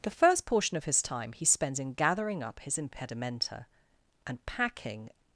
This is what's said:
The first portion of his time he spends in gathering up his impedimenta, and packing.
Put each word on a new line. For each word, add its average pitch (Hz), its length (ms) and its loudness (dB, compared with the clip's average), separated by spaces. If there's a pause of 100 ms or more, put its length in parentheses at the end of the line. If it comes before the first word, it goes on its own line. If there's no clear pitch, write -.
The 214 60 -2
first 349 360 6
portion 202 320 2
of 151 80 -4
his 143 160 2
time 117 320 -6
he 165 120 -8
spends 139 340 2
in 135 140 -4
gathering 180 480 0
up 110 200 -8
his - 160 -4
impedimenta, 120 880 -6 (600)
and - 200 -8
packing. 110 640 -4 (260)